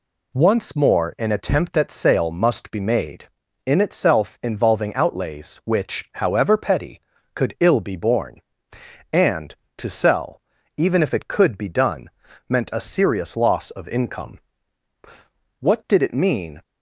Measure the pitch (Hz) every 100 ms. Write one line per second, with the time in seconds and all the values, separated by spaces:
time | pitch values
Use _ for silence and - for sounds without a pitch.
0 | _ _ _ 127 170 233 - 147 143 92
1 | 82 - 110 104 - 143 170 156 147 -
2 | 156 101 82 85 117 - - 107 98 117
3 | 78 - - _ _ _ - 151 202 -
4 | 175 123 107 - 120 107 113 107 104 123
5 | 160 - 87 73 76 - - 110 - -
6 | - - 95 101 147 214 - 180 76 -
7 | _ _ _ - 127 - 175 131 95 92
8 | 107 117 65 53 _ _ _ - - -
9 | _ 165 160 85 76 - _ - 110 -
10 | 170 101 - - _ _ _ - 175 175
11 | 151 110 - - 185 101 101 101 127 73
12 | 57 _ _ - _ 123 113 113 - -
13 | 190 107 85 117 117 87 - - 85 123
14 | 123 - 64 - _ _ _ _ _ _
15 | - - _ _ _ _ 127 - - 196
16 | 135 131 190 117 82 76 _ _